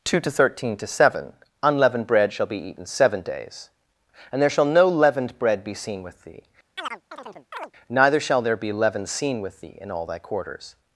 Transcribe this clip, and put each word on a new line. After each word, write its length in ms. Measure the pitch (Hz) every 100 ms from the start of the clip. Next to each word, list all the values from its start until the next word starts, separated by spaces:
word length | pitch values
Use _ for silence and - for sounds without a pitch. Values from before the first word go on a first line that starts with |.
Two 160 | - -
to 100 | 156
thirteen 460 | 135 131 - 123 104
to 100 | -
seven 460 | - 143 80 69 _ _ _
Unleavened 460 | 143 143 131 120 113
bread 260 | 113 101
shall 140 | - 101
be 100 | 101
eaten 300 | 90 82 90
seven 340 | - 127 101
days; 480 | 90 69 55 - - _ _ _ _ _ -
and 100 | 131
there 80 | 143
shall 160 | -
no 220 | 143 165 185
leavened 480 | 165 147 139 123 -
bread 260 | 117 104
be 120 | 104
seen 260 | 101 - 98
with 220 | 90 -
thee, 240 | - - _ _ _ - 302 277 _ 330 494 175 131 - 359 _ _
neither 320 | 123 139 151
shall 220 | - 135
there 140 | 117 110
be 160 | 110
leaven 340 | 104 110 101 95
seen 340 | - 143 120
with 200 | 98 -
thee 180 | 82 -
in 120 | 98
all 160 | 87 82
thy 120 | 85
quarters. 560 | - 101 76 - - _ _